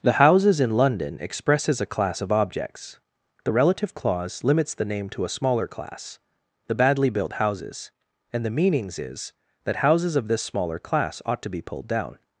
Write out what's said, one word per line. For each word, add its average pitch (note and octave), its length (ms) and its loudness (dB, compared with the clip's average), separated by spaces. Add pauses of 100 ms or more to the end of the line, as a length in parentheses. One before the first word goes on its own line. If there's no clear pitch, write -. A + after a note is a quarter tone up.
"The B2 100 4
houses F3+ 460 6
in A#2+ 120 2
London" A2 480 0
expresses C#3+ 600 0
a G#2 60 -2
class F#2+ 360 -2
of F#2+ 100 -4
objects; - 680 -2 (440)
the - 80 0
relative D#3 420 2
clause F2+ 500 -2
limits D3 300 2
the - 100 -4
name G2+ 260 -4
to - 160 -4
a - 40 -6
smaller B2 380 -2
class, - 500 -12 (500)
the A2+ 60 -4
badly C3+ 380 4
built G2 220 -2
houses; G2 580 -4 (420)
and A#2+ 100 -2
the A2 60 -2
meanings B2+ 480 0
is, C2+ 340 -10 (320)
that G#2+ 140 -2
houses E3 380 4
of A#2+ 120 0
this A2 140 0
smaller E2+ 380 -4
class A#2+ 440 -2
ought A#2+ 200 -4
to G#2+ 80 -6
be F2 100 -4
pulled C#2 260 -10
down. G2 300 -4 (240)